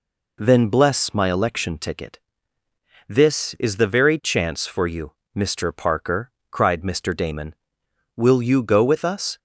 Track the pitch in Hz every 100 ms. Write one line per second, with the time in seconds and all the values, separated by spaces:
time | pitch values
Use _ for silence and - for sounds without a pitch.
0 | _ _ _ _ 107 123 113 117 143 131
1 | - 107 92 90 113 - - 80 - 78
2 | 73 - _ _ _ _ _ _ _ _
3 | - 107 151 - - - 117 98 107 120
4 | 143 156 - 117 82 78 - - 87 82
5 | 76 _ _ 98 101 - 85 - 85 78
6 | - 87 120 _ _ - 101 87 92 90
7 | - 85 85 76 78 - _ _ _ _
8 | _ - 117 131 120 135 110 104 123 156
9 | 170 196 - -